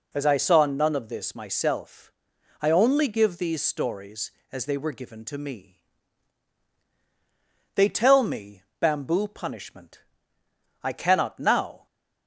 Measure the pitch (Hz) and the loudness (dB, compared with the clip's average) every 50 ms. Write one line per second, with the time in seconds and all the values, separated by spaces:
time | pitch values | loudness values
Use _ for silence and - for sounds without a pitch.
0 | _ _ _ 151 135 147 143 135 - - 175 156 151 143 139 139 151 156 151 139 | _ _ _ 0 2 2 2 2 4 6 6 6 6 4 2 0 0 0 0 -2
1 | 117 107 120 107 98 - - 117 107 101 - - - 151 135 104 85 - - - | -4 -6 -8 -8 -8 -10 -12 -12 -10 -8 -6 -2 -2 -2 -2 -2 -6 -14 -20 -20
2 | - _ _ _ _ _ _ _ _ _ _ _ - 156 160 175 220 247 277 294 | -20 _ _ _ _ _ _ _ _ _ _ _ 0 2 4 4 4 4 4 2
3 | 302 240 202 220 220 202 175 - 180 165 165 147 - - - - 139 123 110 98 | 0 0 2 0 0 0 0 -4 -4 -2 -2 -2 -4 -4 -2 -2 -4 -4 -4 -6
4 | 101 101 107 - - - _ _ _ _ - 131 123 147 143 143 139 156 135 - | -12 -14 -10 -10 -12 -12 _ _ _ _ -8 -8 -4 -4 -4 -2 -2 -6 -6 -6
5 | 127 - 113 110 110 - 143 143 147 143 127 101 90 90 92 _ _ _ _ _ | -12 -12 -12 -14 -12 -10 -10 -8 -8 -8 -10 -10 -14 _ _ _ _ _ _ _
6 | _ _ _ _ _ _ _ _ _ _ _ _ _ _ _ _ _ _ _ _ | _ _ _ _ _ _ _ _ _ _ _ _ _ _ _ _ _ _ _ _
7 | _ _ _ _ _ _ _ _ _ _ _ _ _ _ _ - 196 214 - - | _ _ _ _ _ _ _ _ _ _ _ _ _ _ _ 2 2 2 2 2
8 | 226 262 277 269 247 180 135 113 101 104 101 98 _ _ _ _ - 160 151 147 | 6 6 6 6 4 0 -4 -6 -8 -12 -16 -20 _ _ _ _ 0 0 0 0
9 | 139 123 165 190 208 208 _ - 185 156 120 101 - - _ 95 87 _ - - | -2 -2 0 0 0 -4 _ -8 -8 -8 -8 -8 -12 -16 _ -20 -20 _ -20 -20
10 | _ _ _ _ _ _ _ _ _ _ _ _ _ _ _ _ - 135 127 - | _ _ _ _ _ _ _ _ _ _ _ _ _ _ _ _ -6 -6 -6 -2
11 | - 175 185 175 135 113 - - 143 190 240 202 113 87 - - _ _ _ _ | 2 2 4 4 2 -2 -4 -2 0 2 2 2 0 -6 -12 -18 _ _ _ _
12 | _ _ _ _ _ | _ _ _ _ _